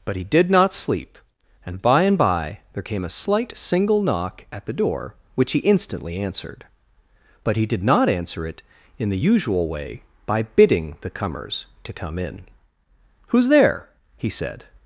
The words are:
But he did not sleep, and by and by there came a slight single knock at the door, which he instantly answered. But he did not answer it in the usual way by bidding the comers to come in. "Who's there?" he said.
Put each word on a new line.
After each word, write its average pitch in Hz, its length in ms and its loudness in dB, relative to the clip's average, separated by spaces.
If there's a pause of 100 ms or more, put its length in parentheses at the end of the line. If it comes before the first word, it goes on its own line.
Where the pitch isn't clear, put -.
But 101 120 -6
he 92 80 -6
did 165 260 2
not 190 240 4
sleep, - 440 -4 (480)
and 95 160 -8
by 135 220 4
and 196 140 2
by 92 440 0 (120)
there 98 100 -6
came 98 220 -4
a 85 40 -6
slight 214 480 -2
single 208 440 0
knock 95 520 -2
at 104 120 -12
the 139 80 -6
door, 71 420 -4 (200)
which - 180 0
he 151 60 2
instantly - 580 0
answered. - 480 -8 (800)
But 107 140 0
he 110 100 2
did 107 160 -2
not 160 260 4
answer 87 380 -4
it - 160 -12 (340)
in 107 120 -2
the 98 100 0
usual 110 500 2
way 71 360 -8 (220)
by 110 180 0
bidding 101 580 4
the - 80 -8
comers - 580 -8 (160)
to 101 100 -12
come 85 260 -8
in. 85 260 -8 (840)
"Who's 240 200 2
there?" 262 400 4 (280)
he 113 120 -4
said. - 360 -4 (200)